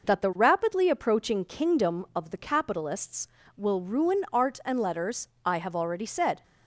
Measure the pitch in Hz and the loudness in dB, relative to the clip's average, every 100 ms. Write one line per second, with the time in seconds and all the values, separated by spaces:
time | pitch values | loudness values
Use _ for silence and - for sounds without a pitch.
0 | - 196 196 185 247 381 453 381 370 277 | 2 2 0 4 4 6 2 2 2 2
1 | - 214 - 208 180 - 330 330 180 170 | 2 0 2 -2 -2 -2 2 4 2 0
2 | 190 175 160 190 - 294 311 175 151 - | -6 -8 -8 -14 -2 -2 0 -4 -4 -6
3 | - - - _ - - 202 190 180 240 | -8 -10 -12 _ -20 -4 -2 0 -2 0
4 | 339 392 - 240 262 - - 254 196 165 | 2 0 0 0 0 -2 -4 -2 -2 -2
5 | 180 247 - _ - 175 175 170 170 175 | -4 -6 -12 _ -2 -2 -2 -2 -2 -4
6 | 220 - 320 156 _ _ | -6 0 0 -2 _ _